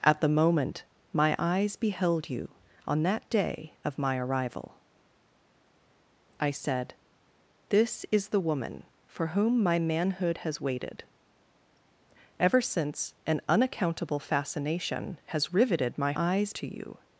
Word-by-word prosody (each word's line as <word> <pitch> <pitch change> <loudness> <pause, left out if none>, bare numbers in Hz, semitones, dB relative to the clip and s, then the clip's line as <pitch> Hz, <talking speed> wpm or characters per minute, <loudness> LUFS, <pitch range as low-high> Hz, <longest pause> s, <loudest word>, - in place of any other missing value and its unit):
At 150 +1 +6
the 155 - +4
moment 155 -1 +3 0.3
my 155 0 +4
eyes 190 +4 +1
beheld 180 -7 0
you 125 - -6 0.3
on 155 +1 +1
that 195 +6 0
day 185 -7 -1
of 140 - -4
my 135 -2 0
arrival, 130 -1 -4 1.6
I 145 -1 +1
said, 130 -3 -3 0.7
"This 220 +3 +3
is 205 -2 +2
the 205 - +3
woman 155 -9 -3 0.2
for 165 - -4
whom 215 +8 +3
my 170 -4 +3
manhood 170 +1 0
has 155 -2 -4
waited." 130 -3 -5 1.4
Ever 220 +9 +6
since 155 -10 -2
an 155 -2 +1
unaccountable 170 - +1
fascination 150 +4 -2
has 155 +2 -1
riveted 175 - +3
my 140 0 +1
eyes 190 +6 +1
to - - -5
you. - - -11
165 Hz, 125 wpm, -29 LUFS, 145-190 Hz, 1.6 s, At